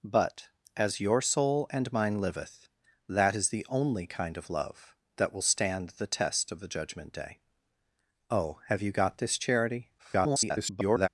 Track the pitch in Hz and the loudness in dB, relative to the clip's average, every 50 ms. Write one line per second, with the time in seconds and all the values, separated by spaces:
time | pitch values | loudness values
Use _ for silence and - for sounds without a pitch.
0 | - 104 101 110 90 - - - - - _ _ _ _ _ - 107 101 - - | -10 2 2 2 2 2 -4 -10 -20 -20 _ _ _ _ _ 0 0 0 0 -2
1 | 101 101 113 127 - - - 151 143 139 143 147 143 - - 135 127 120 120 110 | 2 2 2 2 2 2 2 2 2 2 2 0 -2 -2 -2 -2 -2 0 2 0
2 | 107 104 104 104 98 92 85 - 73 - - - - _ _ _ _ _ _ _ | 2 2 0 0 0 -2 -2 -4 -10 -10 -16 -20 -20 _ _ _ _ _ _ _
3 | _ - 92 101 98 98 101 107 92 - - 107 - - 131 131 143 147 120 95 | _ -2 2 4 4 4 4 2 0 0 -2 -4 -4 -2 0 0 0 2 0 -2
4 | 87 - - - 90 82 82 85 - - 87 76 71 - - - - - _ _ | -4 -6 -6 -6 -4 -4 -4 -8 -8 -4 -2 -2 -2 -4 -8 -16 -20 -20 _ _
5 | _ _ _ - 98 - - 98 - - - - 107 95 92 95 90 85 - - | _ _ _ 0 0 0 0 -2 0 0 2 2 0 0 0 -2 -6 -8 -6 -8
6 | 107 - - - - - - - - - - 85 98 90 - 82 78 - - - | -6 -6 -2 -2 -2 0 0 -2 -4 -4 -8 -12 -10 -8 -6 -6 -6 -6 -10 -12
7 | 76 - - - - - - _ _ _ _ _ _ _ _ _ _ _ _ _ | -14 -12 -10 -10 -10 -10 -12 _ _ _ _ _ _ _ _ _ _ _ _ _
8 | _ _ _ _ _ _ 117 101 82 78 76 - - - 107 95 104 101 98 - | _ _ _ _ _ _ 0 0 0 -2 -6 -12 -4 -2 -2 0 0 -2 2 2
9 | 98 90 - - 123 113 - - - - 127 117 113 117 120 123 123 _ _ _ | 0 0 0 -2 -4 -2 -2 -2 0 2 2 2 2 0 -2 -6 -10 _ _ _
10 | - - - 98 92 147 139 - - 107 76 107 - - 98 101 98 98 113 90 | -12 0 2 2 4 4 2 2 0 0 0 -2 -2 -4 -2 0 2 2 4 4
11 | 95 92 | 4 4